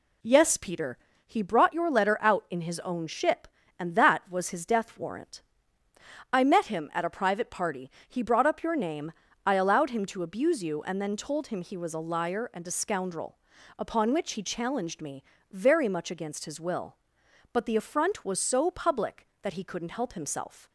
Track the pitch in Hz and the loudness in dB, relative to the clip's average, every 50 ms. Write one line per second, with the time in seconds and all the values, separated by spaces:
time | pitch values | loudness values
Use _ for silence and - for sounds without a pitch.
0 | _ _ _ _ _ 226 254 294 330 - - - - - 170 175 160 131 120 _ | _ _ _ _ _ 6 8 8 8 6 2 -4 -4 -8 -6 -4 -6 -6 -6 _
1 | _ _ _ _ _ _ - 233 208 170 208 240 330 359 - 320 339 339 277 220 | _ _ _ _ _ _ -4 -4 -2 4 6 6 6 6 4 -2 -2 2 2 4
2 | 202 208 214 - 208 220 208 - _ _ 180 175 165 170 170 165 - 185 175 170 | 4 4 2 4 4 4 4 4 _ _ -6 -6 -4 -4 -6 -6 -6 -6 -4 -4
3 | 165 156 - - - 349 - _ - - _ _ _ _ _ _ 175 175 170 214 | -4 -6 -6 0 2 2 2 _ -6 -20 _ _ _ _ _ _ -8 -2 4 6
4 | 262 285 160 - _ - 180 180 180 - - 175 170 - 226 226 214 - - - | 6 6 6 4 _ -6 -6 -4 -4 -4 -8 -10 -2 0 0 0 0 -4 -10 -10
5 | 165 139 92 92 - _ - - _ _ _ _ _ _ _ _ _ _ _ _ | -8 -8 -8 -10 -12 _ -18 -20 _ _ _ _ _ _ _ _ _ _ _ _
6 | - - - - - _ - 262 262 277 330 403 392 - 220 170 151 - - - | -20 -20 -20 -20 -6 _ 2 4 6 6 6 6 4 2 -4 -6 -6 -4 -4 -2
7 | 165 170 - - 196 185 202 202 240 - - - 180 165 147 127 131 - _ - | -4 -4 -2 0 0 0 2 0 -4 -8 -4 -4 -2 -2 -2 -6 -12 -16 _ -20
8 | - _ - 254 226 202 233 220 262 302 311 - - 330 339 302 196 165 151 147 | -20 _ -6 -6 0 2 4 4 4 4 2 0 -4 -2 -2 0 -2 -2 -4 -6
9 | 147 165 - _ _ _ _ _ _ 196 196 190 190 196 202 240 311 302 240 226 | -8 -10 -12 _ _ _ _ _ _ 2 2 4 4 4 4 4 4 2 0 -4
10 | 196 180 - 196 175 165 - 214 285 339 349 233 175 156 151 151 - - 185 196 | -4 -4 -4 -6 -6 -6 -4 -2 0 0 0 0 -2 -4 -4 -4 -4 -4 -4 -2
11 | 202 202 208 202 - - 285 302 302 - 226 185 175 - 208 175 175 165 160 160 | -2 -2 -4 -6 -4 -4 -4 -4 -4 -4 -8 -8 -8 -8 -8 -8 -8 -6 -6 -6
12 | 160 165 170 165 170 170 185 214 240 - - 175 170 175 - - - - 214 185 | -6 -4 -2 -2 -2 -2 -4 -4 -6 -8 -10 -12 -10 -6 -6 -6 -2 -2 -2 -2
13 | 185 185 165 156 120 - _ _ _ _ _ - - - - - 214 - - 226 | -2 -4 -6 -8 -10 -10 _ _ _ _ _ -20 -20 -20 -10 -10 -10 -2 2 2
14 | 214 226 269 330 359 - - 220 185 - - - 240 254 294 254 175 165 - - | 2 4 2 0 0 -2 -8 -8 -6 -6 -6 -4 -4 -4 -2 -4 -4 -6 -8 -10
15 | 160 143 139 135 _ _ _ _ _ _ - 190 190 262 311 330 285 208 190 170 | -12 -12 -12 -14 _ _ _ _ _ _ -14 2 4 4 6 6 2 0 0 -2
16 | - - 185 156 165 151 147 - - 165 151 165 160 175 175 135 87 - _ _ | -4 -6 -8 -8 -8 -8 -8 -10 -12 -12 -12 -8 -6 -4 -4 -4 -6 -10 _ _
17 | _ _ _ _ _ _ _ _ _ _ _ 247 - - 220 214 - - - 302 | _ _ _ _ _ _ _ _ _ _ _ -2 -2 0 -2 -2 -2 0 0 0
18 | 311 381 427 - _ 196 190 - - - 254 254 311 359 - - - 349 311 240 | 0 0 0 -2 _ -6 -4 -2 -2 0 0 0 0 0 -2 0 -2 0 0 0
19 | 175 117 _ - _ _ _ _ - 202 156 185 190 - - 175 160 170 - - | -4 -4 _ -14 _ _ _ _ -8 -6 -6 -6 -10 -8 -8 -8 -8 -6 -4 -6
20 | - - - 180 147 - - 151 - - - - - _ | -6 -6 -6 -8 -8 -6 -6 -6 -8 -10 -14 -20 -20 _